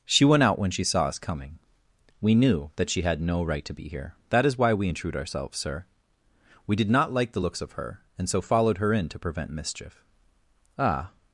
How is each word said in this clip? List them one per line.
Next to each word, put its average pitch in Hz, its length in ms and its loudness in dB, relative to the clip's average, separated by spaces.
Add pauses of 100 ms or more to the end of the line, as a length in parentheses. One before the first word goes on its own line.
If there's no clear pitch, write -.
"She - 200 4
went 147 180 6
out 104 160 4
when 95 120 0
she 95 120 -4
saw 90 220 0
us - 140 -6
coming. 76 400 -10 (600)
We 107 160 4
knew 104 400 4
that 90 140 -2
she 92 120 -2
had 82 200 0
no 87 220 0
right 78 220 -4
to - 80 -10
be - 140 -12
here. - 280 -10 (140)
That 123 160 2
is 131 120 2
why 117 160 4
we 98 160 0
intrude 80 280 -4
ourselves, 69 420 -6
sir. 76 280 -6 (800)
We 104 80 0
did 104 160 0
not 135 220 2
like 127 200 -2
the - 80 -2
looks - 240 -2
of - 120 -10
her, - 280 -10 (160)
and 92 120 -4
so 95 120 0
followed 113 360 2
her 104 160 0
in 92 160 -2
to - 100 -14
prevent 78 320 -6
mischief." - 520 -12 (760)
"Ah!" 87 320 -2 (220)